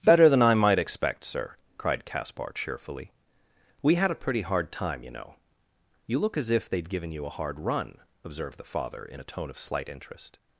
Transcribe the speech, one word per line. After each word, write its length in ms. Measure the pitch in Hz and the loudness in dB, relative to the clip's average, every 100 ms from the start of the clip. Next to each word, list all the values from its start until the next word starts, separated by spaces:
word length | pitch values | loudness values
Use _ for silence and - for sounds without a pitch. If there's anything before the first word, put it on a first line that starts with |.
"Better 260 | - 165 160 | 8 10 10
than 120 | 135 | 8
I 140 | 117 | 6
might 240 | 110 104 92 | 6 6 4
expect, 440 | 82 - 67 - | 0 -2 -4 -4
sir," 340 | - 67 55 - _ - | -8 -8 -8 -14 _ -4
cried 280 | 87 64 | -2 -2
Caspar 460 | - - - - - | -4 -8 -8 -10 -10
cheerfully. 560 | - - 64 - 67 - _ _ _ _ _ _ _ | -8 -8 -8 -10 -12 -12 _ _ _ _ _ _ _
"We 120 | 147 | 2
had 140 | 170 190 | 2 0
a 60 | |
pretty 260 | - - 120 | -2 -4 -4
hard 300 | 87 92 82 | -2 -2 -2
time, 340 | - 92 67 | -6 -6 -6
you 80 | 60 | -10
know." 240 | 58 50 - _ _ _ _ _ _ - | -14 -16 -20 _ _ _ _ _ _ -4
"You 140 | 127 | -2
look 160 | 214 165 | -2 -2
as 140 | 113 | 0
if 180 | 117 - | 0 0
they'd 200 | 92 85 | -4 -2
given 220 | 92 82 | -6 -4
you 160 | 78 71 | -6 -8
a 40 | |
hard 280 | - 76 71 | -6 -6 -4
run," 400 | 90 143 64 - _ _ | -4 -4 -6 -14 _ _
observed 360 | 85 76 73 - | -12 -8 -8 -10
the 60 | |
father 400 | - - 62 53 | -6 -6 -6 -8
in 160 | - 64 | -12 -14
a 60 | |
tone 240 | 71 - 76 | -10 -8 -8
of 100 | 69 | -6
slight 300 | - 73 69 | -4 -4 -6
interest. 500 | 69 - - - - _ | -12 -14 -16 -16 -20 _